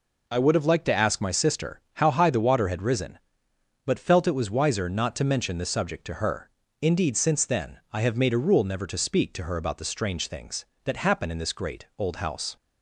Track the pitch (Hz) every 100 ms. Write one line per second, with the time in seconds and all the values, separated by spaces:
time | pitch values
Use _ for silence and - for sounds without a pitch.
0 | _ _ _ 123 135 165 147 165 - 101
1 | 107 - 98 90 - - - - _ -
2 | 156 135 175 120 113 131 95 87 104 120
3 | 85 - _ _ _ _ _ _ - 127
4 | - 180 175 131 104 113 151 104 90 98
5 | 117 - 139 135 - 87 90 113 87 80
6 | - 87 107 69 - _ _ _ 156 175
7 | 170 110 160 151 - 113 65 64 _ 107
8 | 117 113 127 117 156 175 95 95 92 -
9 | - 190 - - 80 85 80 76 80 -
10 | 107 85 - 69 60 - - _ - -
11 | 185 196 85 82 82 - 85 64 - -
12 | 95 - 82 - - - _ _